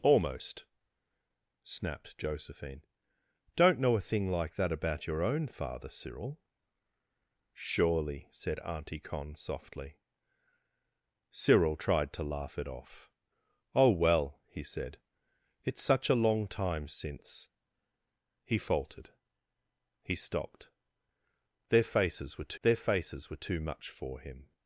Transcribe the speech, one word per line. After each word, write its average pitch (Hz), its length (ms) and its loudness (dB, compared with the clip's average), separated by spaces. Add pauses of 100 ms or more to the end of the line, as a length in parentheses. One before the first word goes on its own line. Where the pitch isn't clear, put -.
almost 92 640 2 (960)
snapped - 540 -6
Josephine. 71 680 -6 (720)
"Don't 170 240 6
know 127 160 4
a 101 120 -2
thing 101 220 0
like 85 260 -2
that 90 160 0
about 78 360 -2
your 78 160 -2
own 139 240 0
father, 62 420 -8
Cyril?" 82 520 -8 (1120)
"Surely," 80 800 0
said - 280 -4
Auntie 80 400 -8
Con 76 360 -8
softly. - 640 -10 (1300)
Cyril 87 460 4
tried 76 380 0
to 85 100 -6
laugh 73 340 -6
it 71 100 -4
off. - 440 -14 (640)
"Oh, 127 160 8
well," 82 580 4
he 76 140 -8
said, - 360 -6 (640)
"it's - 180 -4
such - 280 2
a 127 120 4
long 110 260 4
time 82 400 -2
since," - 600 -8 (960)
He 113 140 0
faltered. - 540 -2 (920)
He 95 140 -4
stopped. - 540 -6 (1000)
Their 113 160 6
faces - 520 0
were - 240 -8
their 117 160 4
faces 90 520 -2
were - 200 -8
too 85 120 0
much 78 300 -8
for 65 300 -10
him. 67 320 -16 (140)